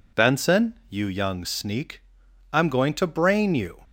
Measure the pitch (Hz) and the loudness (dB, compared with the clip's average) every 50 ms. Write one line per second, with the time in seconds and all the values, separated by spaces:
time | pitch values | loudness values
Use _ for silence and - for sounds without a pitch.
0 | - _ _ - 110 127 135 135 - - 175 208 233 226 - - _ - 98 101 | -20 _ _ 2 4 4 4 2 2 2 2 2 2 0 -4 -12 _ -8 -4 -4
1 | - 202 185 - 98 98 - 90 87 - - - - 104 104 120 156 - - - | -4 -2 -2 -2 -2 -2 -2 -6 -8 -8 -8 -8 -6 -4 -4 -6 -6 -8 -14 -20
2 | _ _ _ _ _ _ _ _ - _ - 151 170 160 135 127 131 147 151 - | _ _ _ _ _ _ _ _ -16 _ 0 0 0 2 2 2 0 0 0 -2
3 | 190 170 156 160 165 185 202 214 214 202 170 127 98 85 78 - - _ | -4 -2 0 0 2 2 2 2 0 0 0 -2 -2 -4 -10 -16 -20 _